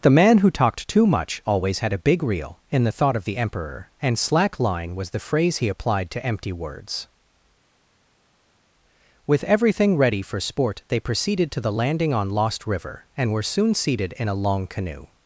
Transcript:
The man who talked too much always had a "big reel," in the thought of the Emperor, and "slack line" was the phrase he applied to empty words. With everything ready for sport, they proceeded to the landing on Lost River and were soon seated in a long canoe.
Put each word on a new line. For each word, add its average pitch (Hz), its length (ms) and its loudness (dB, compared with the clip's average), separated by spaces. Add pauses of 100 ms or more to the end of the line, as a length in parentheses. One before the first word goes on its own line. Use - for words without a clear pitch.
The 143 180 6
man 214 200 8
who 190 100 6
talked - 380 0
too 226 180 4
much 117 400 0
always 98 340 0
had 104 140 -2
a 98 140 -2
"big 160 160 2
reel," 95 360 -4 (120)
in 127 140 2
the 110 60 2
thought 135 280 0
of 98 80 -6
the 98 100 -4
Emperor, 98 540 -6 (120)
and 120 160 0
"slack 180 400 0
line" 90 380 -2
was 92 140 -6
the - 180 -8
phrase 165 300 0
he 120 100 0
applied 98 440 -2
to 120 140 -8
empty 104 280 -4
words. 82 560 -10 (2250)
With 147 200 2
everything 208 520 4
ready 117 240 4
for 98 180 -6
sport, - 500 -2
they 120 100 0
proceeded 175 540 -2
to 131 80 -4
the 107 120 -2
landing 147 400 0
on 101 220 0
Lost 107 320 -2
River - 400 -6 (100)
and 117 160 0
were 110 100 0
soon 220 300 0
seated 104 460 -2
in 110 100 -2
a 98 60 0
long 98 320 0
canoe. 73 400 -8 (180)